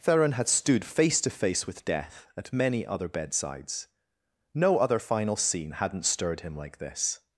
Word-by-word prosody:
Theron 160 -3 +4
had 125 -4 -3
stood 130 -2 +4
face 155 0 +3
to 130 - +1
face 90 -7 -1
with - - -11
death - - -5
at - - -12
many 130 -3 0
other 95 -2 -5
bedsides; 80 -4 -4 0.6
no 180 +5 +4
other 125 -3 +3
final 110 -2 -1
scene 80 -6 0
hadn't - - -4
stirred 85 -2 +1
him 80 -3 -11
like 75 -1 -13
this. - - -2
115 Hz, 170 wpm, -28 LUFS, 85-140 Hz, 0.6 s, Theron